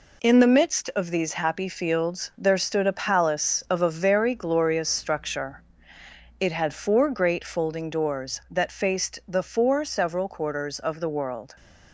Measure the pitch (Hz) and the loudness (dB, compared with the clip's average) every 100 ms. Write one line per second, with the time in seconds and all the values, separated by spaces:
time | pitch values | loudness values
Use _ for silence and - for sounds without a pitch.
0 | _ - 233 247 247 254 339 - - - | _ -2 6 8 8 6 4 -2 -4 -4
1 | 175 170 160 - 160 165 190 - 170 165 | -2 -2 -2 -2 -2 -2 -8 -4 -2 0
2 | 165 180 - - 190 190 - 208 196 190 | 0 -4 -12 0 2 2 2 0 0 -2
3 | - 190 165 151 - - - 175 175 160 | 0 4 4 0 -2 -4 -2 0 0 2
4 | 190 202 233 247 170 165 160 160 156 - | 2 4 2 -2 0 2 2 0 -2 -4
5 | - 151 - 143 135 139 _ _ - - | -2 -4 -4 -6 -8 -12 _ _ -20 -20
6 | - - - _ 190 165 156 - - 214 | -20 -20 -20 _ -2 0 -2 -2 2 2
7 | 294 240 180 170 - 175 160 160 160 160 | 2 2 0 0 -4 -4 -4 -4 -6 -2
8 | 156 135 135 - - 175 175 - 196 190 | -2 -2 -8 -12 -6 -4 -4 -2 -2 0
9 | - - - 185 175 - 240 277 302 - | -4 -10 -4 -4 -2 0 2 0 -2 -2
10 | 170 175 190 - 151 143 143 139 160 160 | -2 -2 -6 -4 -6 -4 -6 -4 -6 -4
11 | 165 147 135 120 101 - - - - | -4 -4 -4 -8 -12 -20 -20 -20 -20